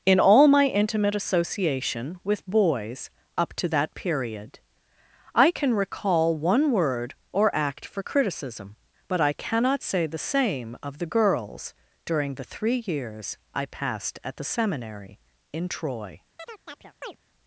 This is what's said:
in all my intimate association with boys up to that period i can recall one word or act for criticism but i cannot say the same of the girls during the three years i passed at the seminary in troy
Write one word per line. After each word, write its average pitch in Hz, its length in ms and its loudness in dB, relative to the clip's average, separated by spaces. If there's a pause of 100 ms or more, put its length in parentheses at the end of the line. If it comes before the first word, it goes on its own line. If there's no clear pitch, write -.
in 185 160 6
all 214 280 8
my 285 180 6
intimate 208 480 0
association 170 1080 -2
with 202 240 -2
boys 147 640 0 (260)
up 170 160 -2
to - 160 -4
that 151 240 0
period 117 640 -4 (760)
i 285 160 6
can 269 240 0
recall 170 640 2
one 220 360 2
word 131 440 0 (160)
or 208 220 2
act 147 300 -2
for - 200 -8
criticism 131 720 -2 (320)
but 180 140 0
i 147 100 4
cannot 247 520 -2
say 175 220 0
the 156 140 -4
same 143 640 -2
of 143 160 -8
the 165 80 -2
girls 165 680 0 (300)
during 143 300 0
the 131 80 -10
three 233 420 -2
years 117 520 -6 (160)
i 143 140 -4
passed - 580 -6
at 131 100 -6
the - 80 -10
seminary 120 760 -4 (340)
in 175 160 -4
troy 110 520 -6 (1300)